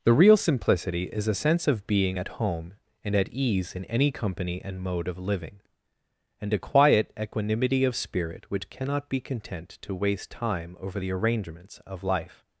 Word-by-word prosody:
The 115 - +7
real 205 - +10
simplicity 95 - +1
is 105 +3 -4
a 110 - +2
sense 160 - +2
of 115 -9 +1
being 95 -3 +1
at 90 - -4
home 90 -4 -4 0.3
and 105 -2 -3
at 100 -1 +3
ease 110 -10 -1
in 90 0 -6
any 135 +6 +3
company 90 -6 -4
and 95 -1 -8
mode 90 -1 -3
of 90 0 -5
living, 95 0 -4 0.8
and 105 +1 -5
a 105 - +3
quiet 140 -6 +5
equanimity 110 +5 0
of 125 -2 +1
spirit 85 -2 -4
which 100 -1 -4
cannot 140 +2 -4
be 135 -1 -1
content 100 -9 -8
to 95 - -6
waste 100 +1 -2
time 90 -7 -4
over 95 +1 -6
the 95 -1 -4
arrangements 95 -3 -2
of 95 -1 -10
life. 95 -3 -3
100 Hz, 180 wpm, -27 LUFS, 90-115 Hz, 0.8 s, real